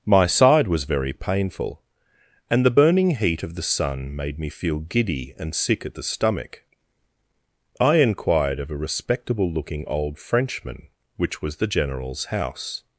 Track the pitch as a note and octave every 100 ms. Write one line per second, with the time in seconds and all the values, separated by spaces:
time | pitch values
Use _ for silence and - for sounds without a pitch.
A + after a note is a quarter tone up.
0 | - G2 F2+ - B2+ D#3 G#2 E2 C#2 C#2+
1 | C2+ - - G2 F#2+ - A#1 - _ _
2 | _ _ _ _ _ B2 B2+ A#2+ D#3 F#3
3 | F#3 B2 G2+ E2 E2+ E2+ - - C#2+ C2+
4 | C2+ C#2+ D2 D2 D#2 - F2 D2+ D#2 A#2
5 | A2+ C#2 B1+ - D#2+ - - - - -
6 | - - A2 F#2 A1+ - _ _ _ _
7 | _ _ _ _ _ _ _ _ C3 E3
8 | B2+ G2+ - D#2+ C#2+ C#2 C#2+ D2 D2+ -
9 | - B2 - A2 F#2 D#2+ - D2+ C#2+ D2
10 | D2 C#2+ - A#2+ C3 - - A#1+ - _
11 | _ - F2 - D#2 - G#2+ F2+ C#2+ C2
12 | C2 C2 - G#2 C2 - - - _